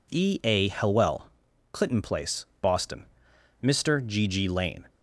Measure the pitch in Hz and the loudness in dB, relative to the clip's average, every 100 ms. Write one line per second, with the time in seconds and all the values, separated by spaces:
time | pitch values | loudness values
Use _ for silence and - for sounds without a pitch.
0 | _ 170 190 190 117 104 98 - 107 104 | _ -2 0 0 2 2 2 0 2 4
1 | 92 71 - _ _ _ _ - 117 117 | 2 0 -10 _ _ _ _ -4 0 0
2 | - 85 69 - - _ 95 90 - 60 | -2 -4 -4 -8 -10 _ 0 2 -2 -10
3 | - _ _ _ _ _ 123 139 - 147 | -16 _ _ _ _ _ 0 0 0 0
4 | 117 104 104 95 95 90 90 - - _ | 0 0 0 0 0 0 -2 -4 -18 _